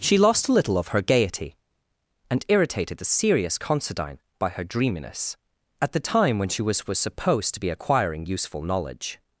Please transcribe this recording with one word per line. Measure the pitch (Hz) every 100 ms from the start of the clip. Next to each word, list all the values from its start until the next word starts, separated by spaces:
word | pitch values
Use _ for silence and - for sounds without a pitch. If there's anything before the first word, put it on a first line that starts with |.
She | - 202
lost | 208 226 -
a |
little | 240 127 90
of | -
her | 104
gaiety, | 95 127 98 - 73 _ _ _ _ _ _ _ _
and | 127 -
irritated | 202 170 - 82 -
the |
serious | 90 - 214 151 85 -
Considine | - 147 - 90 73 67 _ _
by | 92
her | -
dreaminess | 90 117 131 87 62 - - - _ _ _ _
at | 143
the | 156
time | - 226 180 104
when | 95
she | -
was | 107 101 -
was | 98
supposed | - - - 127 - -
to |
be | 92
acquiring | 82 - 135 95 78 82
useful | 95 - 78
knowledge. | 82 92 71 62 - - _ _